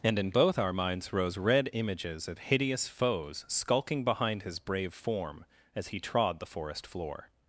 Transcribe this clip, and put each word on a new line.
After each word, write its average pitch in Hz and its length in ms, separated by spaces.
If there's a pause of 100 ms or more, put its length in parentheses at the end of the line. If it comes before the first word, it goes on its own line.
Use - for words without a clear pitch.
And 113 140
in 98 140
both 151 280
our 95 140
minds 92 400
rose 92 260
red 123 360
images 90 540
of 85 100
hideous 131 500
foes 85 600
skulking 135 560
behind 110 400
his 87 160
brave 95 340
form 82 520 (300)
as 101 140
he 98 100
trod 95 400
the - 60
forest 76 420
floor. 80 420 (180)